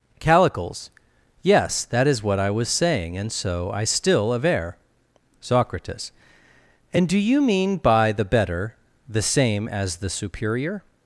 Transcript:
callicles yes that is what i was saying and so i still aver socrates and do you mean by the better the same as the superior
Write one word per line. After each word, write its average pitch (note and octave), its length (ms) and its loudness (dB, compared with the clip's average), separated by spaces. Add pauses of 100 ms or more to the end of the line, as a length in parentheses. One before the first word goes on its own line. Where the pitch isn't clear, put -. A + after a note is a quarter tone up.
(180)
callicles D#3 680 2 (540)
yes - 420 2
that B2 220 0
is B2 160 0
what G2 160 0
i G2 100 0
was A2+ 200 -2
saying G2+ 460 -2
and G2+ 160 -6
so F2 380 -4
i G#2 140 -6
still A#2+ 500 0
aver A#2 440 -2 (640)
socrates - 720 -2 (800)
and F3 160 2
do F#3 120 2
you A#3 200 2
mean G3 380 2
by A2+ 340 4
the G#2+ 140 -2
better F#2+ 480 0 (340)
the A2 140 -2
same A2 460 0
as G2 300 -4
the G2 120 -6
superior B2 760 -6 (220)